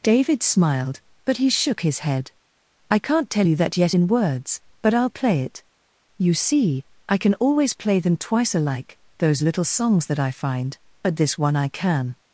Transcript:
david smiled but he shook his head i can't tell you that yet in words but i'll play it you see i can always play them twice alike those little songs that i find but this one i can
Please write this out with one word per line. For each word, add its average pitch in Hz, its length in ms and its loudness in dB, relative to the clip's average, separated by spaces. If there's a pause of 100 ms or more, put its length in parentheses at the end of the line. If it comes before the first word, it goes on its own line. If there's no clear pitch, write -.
david 254 380 2
smiled 135 600 0 (240)
but 262 120 -2
he 262 120 0
shook - 320 -2
his 156 180 0
head 135 320 -4 (580)
i 214 80 4
can't 294 320 0
tell 202 180 2
you 160 120 4
that 170 200 0
yet 175 200 2
in 175 120 4
words 175 540 -2 (220)
but 220 100 4
i'll 240 180 0
play 185 300 0
it - 220 -8 (560)
you 175 160 2
see 170 500 0 (240)
i 196 80 2
can 202 180 2
always 285 380 0
play 202 280 0
them 175 160 2
twice - 380 -2
alike 143 440 -4 (200)
those 151 240 0
little 165 220 0
songs 220 420 0
that 147 120 -2
i 135 120 -2
find 131 460 -6 (260)
but 170 140 -2
this 156 220 0
one 147 160 0
i 139 140 0
can 139 480 -2 (160)